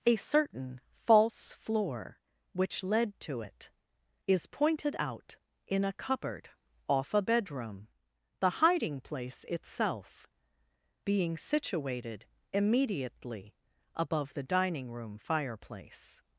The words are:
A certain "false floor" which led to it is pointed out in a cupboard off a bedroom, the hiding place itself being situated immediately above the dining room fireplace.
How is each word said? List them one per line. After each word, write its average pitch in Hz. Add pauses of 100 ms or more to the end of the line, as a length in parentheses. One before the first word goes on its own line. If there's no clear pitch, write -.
A 240
certain 131 (100)
"false -
floor" 170 (340)
which 185
led 208
to 127
it - (560)
is 185
pointed 294
out - (280)
in 196
a 196
cupboard - (380)
off 135
a 208
bedroom, 139 (520)
the 185 (100)
hiding 262
place 127
itself - (800)
being 180
situated 131 (260)
immediately 190 (400)
above 151
the 147
dining 170
room 117
fireplace. 120 (180)